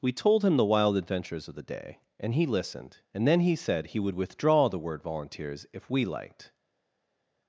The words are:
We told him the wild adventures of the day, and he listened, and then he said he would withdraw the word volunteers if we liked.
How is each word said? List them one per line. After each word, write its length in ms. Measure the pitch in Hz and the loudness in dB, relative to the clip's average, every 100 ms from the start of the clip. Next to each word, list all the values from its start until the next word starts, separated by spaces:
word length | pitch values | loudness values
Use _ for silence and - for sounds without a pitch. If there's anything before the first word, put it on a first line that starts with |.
We 100 | 127 | -2
told 320 | 127 208 220 | 0 2 4
him 140 | 190 143 | 4 4
the 80 | |
wild 320 | 104 107 104 101 | 4 6 4 2
adventures 500 | 90 92 87 82 78 | 0 -4 -4 -8 -10
of 60 | |
the 80 | 73 | -14
day, 380 | - - - - _ _ | -10 -10 -10 -18 _ _
and 140 | 110 | -2
he 140 | 127 160 | 0 0
listened, 540 | 101 - 69 64 - _ | 0 -2 -12 -16 -20 _
and 140 | 101 120 | 0 2
then 140 | 175 | 4
he 140 | 175 | 2
said 320 | 160 - 85 78 | 0 0 -2 -2
he 120 | 107 | -2
would 160 | 101 | -2
withdraw 560 | 90 92 - 151 156 127 | -2 -6 0 2 4 2
the 100 | 90 | 0
word 240 | 82 76 | -6 -6
volunteers 640 | 82 78 73 - 73 71 - | -6 -6 -8 -10 -8 -10 -12
if 160 | - - | -16 -4
we 160 | 135 | -2
liked. 480 | 104 65 50 _ - _ _ _ _ _ _ _ _ _ | -2 -6 -10 _ -20 _ _ _ _ _ _ _ _ _